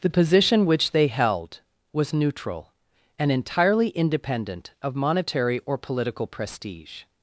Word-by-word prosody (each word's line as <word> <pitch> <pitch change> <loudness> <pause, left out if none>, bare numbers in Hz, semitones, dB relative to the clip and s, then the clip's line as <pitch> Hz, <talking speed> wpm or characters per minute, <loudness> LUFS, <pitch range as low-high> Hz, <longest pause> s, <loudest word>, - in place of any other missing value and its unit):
The 185 - +1
position 190 +5 +5
which 160 -2 +3
they 155 -2 +4
held 115 -10 -2 0.3
was 150 -2 -1
neutral, 150 -2 -3 0.5
and 145 -1 +1
entirely 185 - +2
independent 130 - -3
of 140 -1 -5
monetary 140 -4 0
or 140 0 -3
political 120 -3 -4
prestige. 100 -7 -11
140 Hz, 125 wpm, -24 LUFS, 120-165 Hz, 0.5 s, position